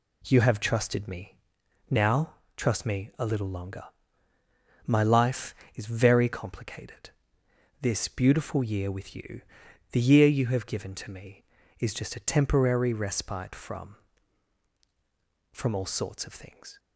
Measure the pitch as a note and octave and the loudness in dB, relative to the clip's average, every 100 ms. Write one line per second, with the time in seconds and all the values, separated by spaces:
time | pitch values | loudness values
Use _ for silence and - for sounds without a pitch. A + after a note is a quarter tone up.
0 | _ _ - C3 A#2 A2 - A2 - G2+ | _ _ 4 4 4 2 0 -2 -2 -6
1 | G#2 F2+ G2 _ _ _ _ _ _ B2 | -8 -10 -12 _ _ _ _ _ _ 2
2 | G#2 B2+ D#3+ _ _ - - A2 A2+ G2 | 4 2 -2 _ _ -2 0 0 -2 -4
3 | G2+ - A2+ G#2+ G2 F#2 F2+ G#2 - _ | -6 -6 -4 -2 -4 -6 -10 -12 -16 _
4 | _ _ _ _ _ _ _ _ - A2+ | _ _ _ _ _ _ _ _ 0 2
5 | A2 A#2 A#2+ - - - - - G#2+ A2+ | 4 4 4 -2 -10 -14 -16 -12 -8 4
6 | A#2+ B2 A#2+ - G2 - - - F3+ - | 6 6 2 -4 -12 -14 -14 -16 -16 -20
7 | - _ _ _ _ _ _ _ B2+ G#2+ | -20 _ _ _ _ _ _ _ -2 -2
8 | - - B2+ D3 - C#3+ A#2 G#2 G2 F#2+ | -4 2 4 4 0 -4 -2 -2 -2 -6
9 | - - - A2 _ - - - _ B2 | -10 -16 -14 -16 _ -20 -20 -20 _ 0
10 | A#2+ D3 D3 C#3 A#2+ B2+ - G#2 F#2+ F#2 | 6 8 8 4 0 -2 -4 -8 -8 -12
11 | - F#2+ G2 G2+ _ _ _ _ A#2 - | -12 -14 -16 -20 _ _ _ _ -6 -4
12 | G#2+ - - D3+ C#3 C#3+ B2+ B2 B2 A2 | -8 -6 -2 0 4 4 4 2 0 0
13 | G2+ - - F#2+ F#2+ - - F#2+ F2+ G2+ | -2 -4 -6 -8 -10 -14 -12 -12 -12 -20
14 | _ _ _ _ _ _ _ _ _ _ | _ _ _ _ _ _ _ _ _ _
15 | _ _ _ _ _ - A#2+ G2 F#2+ - | _ _ _ _ _ -6 -4 -2 -4 -6
16 | G2 - - - - _ - - _ | -6 -8 -14 -14 -20 _ -20 -20 _